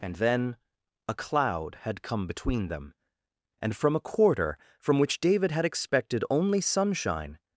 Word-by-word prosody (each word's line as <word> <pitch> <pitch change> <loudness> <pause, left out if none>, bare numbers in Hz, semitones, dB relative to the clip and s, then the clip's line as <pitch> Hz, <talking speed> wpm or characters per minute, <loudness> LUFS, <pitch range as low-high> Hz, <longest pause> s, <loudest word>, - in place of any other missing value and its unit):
And 90 -3 -7
then 120 +1 +1 0.5
a - - -2
cloud - - -1
had - - -6
come 105 -5 -4
between 105 +2 -3
them, 75 -4 -9 0.7
and 110 0 -3
from 150 +1 +2
a - - +1
quarter 190 - +3 0.2
from 145 -1 +3
which 145 - +2
David 190 +1 +3
had 165 +2 +1
expected 125 -7 0
only 195 +8 +3
sunshine. 160 - 0
130 Hz, 150 wpm, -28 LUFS, 100-170 Hz, 0.7 s, quarter